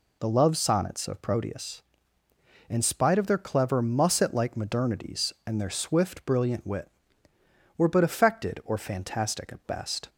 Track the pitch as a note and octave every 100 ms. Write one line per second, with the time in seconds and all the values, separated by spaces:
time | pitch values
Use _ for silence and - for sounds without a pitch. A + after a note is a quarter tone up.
0 | _ _ A2+ A2+ D#3 D#3+ - G#2 F#2 -
1 | - G2+ - G#2+ G#2+ - - - _ _
2 | _ _ _ _ _ _ _ A#2 - -
3 | C3 G3 G3+ G3 - C#3 C3 C3 A#2 B2
4 | E3+ - - A#2+ A#2+ A#2 G#2+ A#2+ B2+ G#2
5 | - - - - - A2 G2 - - D#3+
6 | F3+ - - B2+ B2 A#2 G2 G2 - _
7 | _ _ _ _ _ _ _ - E3 F3+
8 | E3+ - A3 A3 F2+ - - G#2+ - F#2+
9 | F#2 A2+ G#2+ - F#2+ - - F#2 - -
10 | -